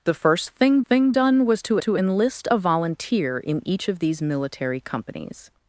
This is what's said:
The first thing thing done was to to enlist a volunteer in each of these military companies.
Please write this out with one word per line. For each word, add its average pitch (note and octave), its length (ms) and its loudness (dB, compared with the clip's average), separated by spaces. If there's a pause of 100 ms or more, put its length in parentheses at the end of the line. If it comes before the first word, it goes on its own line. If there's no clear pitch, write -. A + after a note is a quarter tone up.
The E3 120 0
first - 380 0
thing C4+ 300 4
thing C4 320 2
done C4 360 4
was A3+ 160 0
to G#3+ 160 0
to G3+ 160 0
enlist F#3+ 560 0
a A#3 80 2
volunteer E3 800 -2
in - 280 -4
each F#3+ 220 -2
of F#3+ 80 -4
these D#3+ 240 -2
military C#3 580 -4
companies. - 720 -10 (200)